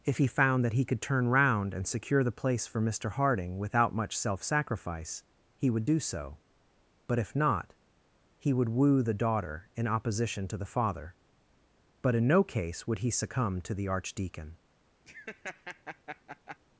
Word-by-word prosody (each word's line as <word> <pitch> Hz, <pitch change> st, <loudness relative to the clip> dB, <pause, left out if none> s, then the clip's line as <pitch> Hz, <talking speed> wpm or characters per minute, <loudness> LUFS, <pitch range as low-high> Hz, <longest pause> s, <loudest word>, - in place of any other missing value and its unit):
If 140 Hz, -4 st, -1 dB
he 140 Hz, -, +4 dB
found 130 Hz, 0 st, +4 dB
that 115 Hz, -, 0 dB
he 135 Hz, +2 st, +2 dB
could 120 Hz, -3 st, -2 dB
turn 130 Hz, -3 st, +1 dB
round 120 Hz, -7 st, +4 dB
and 95 Hz, 0 st, -5 dB
secure 135 Hz, +4 st, +1 dB
the 120 Hz, -, 0 dB
place 125 Hz, +1 st, -1 dB
for 115 Hz, -, -4 dB
Mister 110 Hz, 0 st, -1 dB
Harding 100 Hz, -7 st, 0 dB
without 115 Hz, +3 st, +2 dB
much 110 Hz, -1 st, -3 dB
self 95 Hz, -1 st, -2 dB
sacrifice, 95 Hz, -, -3 dB, 0.3 s
he 135 Hz, -, +1 dB
would 115 Hz, -2 st, 0 dB
do 155 Hz, +6 st, +3 dB
so; 75 Hz, -, -6 dB, 0.7 s
but 120 Hz, -1 st, +2 dB
if 110 Hz, -1 st, -5 dB
not, 150 Hz, +1 st, +1 dB, 0.6 s
he 140 Hz, -, 0 dB
would 125 Hz, -2 st, +1 dB
woo 135 Hz, +3 st, +5 dB
the 115 Hz, -3 st, -1 dB
daughter 105 Hz, -6 st, -2 dB
in 115 Hz, 0 st, -2 dB
opposition 110 Hz, -2 st, -1 dB
to -, -, -6 dB
the 100 Hz, -, -9 dB
father. 95 Hz, -8 st, -3 dB, 0.8 s
But 125 Hz, -2 st, +2 dB
in 115 Hz, +2 st, +3 dB
no 190 Hz, +5 st, +7 dB
case 85 Hz, -, -5 dB
would 115 Hz, -1 st, -1 dB
he 125 Hz, -1 st, -1 dB
succumb 105 Hz, -7 st, -1 dB
to 110 Hz, -, -5 dB
the 100 Hz, 0 st, -4 dB
archdeacon. 90 Hz, -4 st, -6 dB
115 Hz, 165 wpm, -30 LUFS, 100-130 Hz, 0.8 s, no